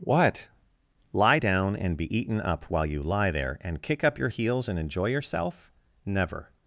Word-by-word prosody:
"What! - - +3 0.7
Lie - - +7
down 95 +1 +2
and 90 -5 -2
be 85 +7 -3
eaten 110 -2 -1
up - - -3
while 80 -2 +1
you 75 -1 -4
lie 95 +4 +1
there 70 -2 -3
and 85 -4 -7
kick 155 0 -2
up 150 0 +4
your - - 0
heels 120 +1 -1
and 90 -5 -2
enjoy 80 +4 -2
yourself? 105 -10 -2 0.3
Never. 95 -3 -3
95 Hz, 180 wpm, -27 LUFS, 80-115 Hz, 0.7 s, Lie